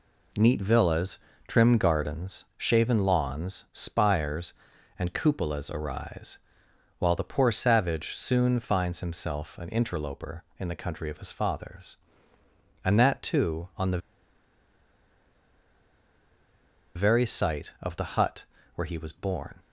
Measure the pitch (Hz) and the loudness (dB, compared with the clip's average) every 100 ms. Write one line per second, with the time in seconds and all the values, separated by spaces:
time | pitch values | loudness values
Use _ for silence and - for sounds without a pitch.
0 | _ _ _ 104 113 127 98 117 90 80 | _ _ _ 4 4 4 2 4 4 2
1 | 90 - _ _ - - 117 117 87 78 | 0 -4 _ _ 0 4 6 6 4 2
2 | 76 78 90 - - _ - 113 117 113 | -2 -6 -6 -8 -10 _ 0 2 2 2
3 | 98 87 67 69 87 - - - - - | 2 2 0 -4 -4 -6 -6 -4 -2 2
4 | 104 87 73 78 90 - _ _ _ - | 2 2 0 -4 -8 -14 _ _ _ -6
5 | 90 - 156 147 78 73 69 76 76 69 | -4 0 0 0 -2 -4 -6 -6 -6 -6
6 | 71 - - - _ _ _ _ _ _ | -10 -12 -12 -14 _ _ _ _ _ _
7 | 90 87 92 - 127 110 123 113 87 82 | 0 0 -2 2 2 4 4 2 2 -4
8 | - - - 123 127 123 - 95 90 85 | -4 -6 0 2 2 0 0 0 0 -2
9 | 87 85 85 76 73 - 87 117 117 82 | -4 -2 -2 -4 -6 -10 -4 -2 -2 -2
10 | 73 69 - 82 _ _ 90 85 90 82 | -6 -8 -10 -10 _ _ -6 -4 -6 -4
11 | 78 76 - - 104 76 - 87 - - | -6 -6 -12 -4 -2 -2 -8 -14 -16 -16
12 | _ _ _ _ _ _ _ _ 95 104 | _ _ _ _ _ _ _ _ 2 4
13 | 131 - - 151 90 80 90 - 95 90 | 4 2 -2 0 0 -2 -8 -4 -2 -2
14 | - _ _ _ _ _ _ _ _ _ | -6 _ _ _ _ _ _ _ _ _
15 | _ _ _ _ _ _ _ _ _ _ | _ _ _ _ _ _ _ _ _ _
16 | _ _ _ _ _ _ _ _ _ 87 | _ _ _ _ _ _ _ _ _ 0
17 | 101 117 123 - 87 76 - - - - | 2 4 2 2 0 -2 -8 -8 -8 -6
18 | 90 - 101 - - _ _ - 80 82 | -4 0 0 -2 -18 _ _ -8 -6 -4
19 | 78 - 98 85 71 - _ | -8 -6 -6 -4 -8 -16 _